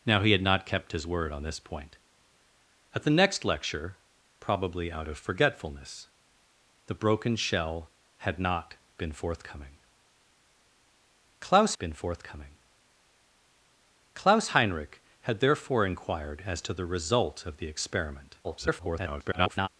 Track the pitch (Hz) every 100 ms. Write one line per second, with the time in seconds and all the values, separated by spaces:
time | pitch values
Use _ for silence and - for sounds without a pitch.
0 | - 104 107 98 95 95 - 95 - 85
1 | 85 87 78 73 76 - - 76 76 -
2 | _ _ _ _ _ _ _ _ _ 117
3 | 151 156 196 - 104 78 - 78 85 -
4 | _ _ _ _ - 98 95 87 85 80
5 | 78 76 - 92 147 - 80 69 65 -
6 | - _ _ _ _ _ _ _ - 95
7 | 107 107 120 113 - 95 80 82 80 _
8 | _ _ 101 82 92 87 - - _ -
9 | 82 73 85 82 - 73 69 69 _ _
10 | _ _ _ _ _ _ _ _ _ _
11 | _ _ _ _ - 190 214 - 85 78
12 | 87 85 - 76 71 76 _ _ _ _
13 | _ _ _ _ _ _ _ _ _ _
14 | _ - 190 220 - 143 110 82 73 -
15 | _ _ - 107 131 147 - 123 98 90
16 | - 85 73 76 95 85 - 92 87 90
17 | 82 120 85 - 85 76 78 76 - 98
18 | 78 69 - - 90 78 - - 85 82
19 | 85 73 - 92 90 - 95